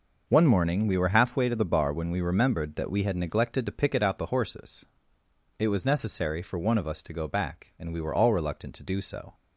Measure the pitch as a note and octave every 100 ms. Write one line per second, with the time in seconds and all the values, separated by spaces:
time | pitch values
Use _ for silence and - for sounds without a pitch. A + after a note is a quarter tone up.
0 | _ _ _ C#3+ E3+ G2 E2+ F2+ A2 F#2
1 | F2+ A2 B2 - B2 A2+ F#2 E2 D2 D2+
2 | E2+ F2+ F2 F#2 C3 E2+ D#2 D#2 - G2+
3 | G2 F2+ E2+ G#2+ A#2+ C3+ A2+ - C#3+ B2
4 | G2+ - E2+ B2+ A2+ - - - - _
5 | _ _ _ _ _ _ G#2+ G2+ B2+ C#3+
6 | A2 - D#2 D#2+ F#2 F2+ F#2 A2+ D#2 D2+
7 | - D#2+ D#2 G2+ D#2+ D2 - _ E2 E2
8 | D#2 D2 A#2 F#2+ D2+ D2 - - - G2
9 | - - G2 _ _